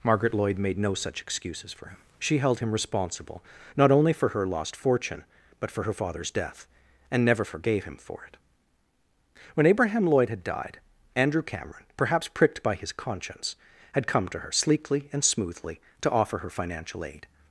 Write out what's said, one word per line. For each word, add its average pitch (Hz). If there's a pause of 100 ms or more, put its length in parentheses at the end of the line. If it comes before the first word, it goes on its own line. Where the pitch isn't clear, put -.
Margaret 113
Lloyd 101
made 98
no 101
such -
excuses -
for -
him; - (200)
she 151
held 127
him 113
responsible, - (340)
not 135
only 151
for 131
her 98
lost 82
fortune, 123 (340)
but 110
for 107
her 104
father's 85
death, - (460)
and 123
never 117
forgave 101
him 69
for -
it. - (1160)
When 151
Abraham 214
Lloyd 135
had 101
died, - (360)
Andrew 147
Cameron, - (120)
perhaps 160
pricked -
by 107
his -
conscience, - (380)
had 135
come 101
to -
her, -
sleekly 143
and 143
smoothly, 85 (220)
to -
offer 110
her 87
financial 85
aid. 73 (240)